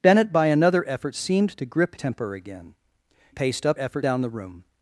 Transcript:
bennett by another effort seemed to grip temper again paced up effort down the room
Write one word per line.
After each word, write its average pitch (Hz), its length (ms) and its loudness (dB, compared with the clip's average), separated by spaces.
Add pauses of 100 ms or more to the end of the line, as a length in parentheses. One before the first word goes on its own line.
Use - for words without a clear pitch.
bennett 208 300 6
by 160 160 2
another 170 400 4
effort 135 280 -6
seemed 190 420 0
to 135 80 -8
grip 165 300 -2
temper 117 400 -6
again 92 400 -16 (580)
paced 131 340 -4
up 151 140 0
effort 135 280 -6
down 127 180 -2
the 123 80 -4
room 92 360 -12 (160)